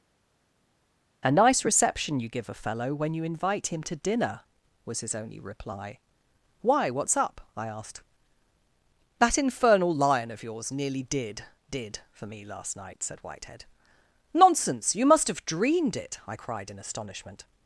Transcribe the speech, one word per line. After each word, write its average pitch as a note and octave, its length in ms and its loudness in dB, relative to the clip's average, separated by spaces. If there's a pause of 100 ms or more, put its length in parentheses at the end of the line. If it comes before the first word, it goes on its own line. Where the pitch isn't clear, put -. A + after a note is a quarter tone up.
(1200)
"A C3 80 6
nice A3+ 320 6
reception F#3 560 2
you A2+ 80 -4
give A2+ 220 -6
a G#2 40 -8
fellow A#2+ 400 -4
when D3+ 200 -2
you D#3+ 100 -4
invite F3 440 -2
him D#3+ 160 -4
to F3 120 -6
dinner," F3+ 460 -2 (420)
was A2+ 160 -8
his A2+ 140 -6
only A2 260 -8
reply. G2+ 600 -10 (600)
"Why, A#3 300 2
what's B2+ 260 -2
up?" C4 240 -2 (160)
I A2 100 -4
asked. A2 360 -12 (1160)
"That A#3 180 4
infernal G#3+ 560 4
lion C#3 360 2
of A2 140 -12
yours A2+ 260 -8
nearly C3+ 340 -4
did A#2+ 420 -6 (240)
did A2+ 300 -8 (120)
for - 140 -12
me G#2 180 -12
last F#2+ 320 -10
night," F#2+ 260 -14
said - 220 -10
Whitehead. F2 400 -14 (680)
"Nonsense, D4 600 6
you A#3 120 2
must D4+ 220 6
have - 180 -6
dreamed B3+ 500 2
it!" - 320 -8
I G#2+ 80 -6
cried G#2+ 380 -8
in G2 80 -12
astonishment. G2 640 -10 (220)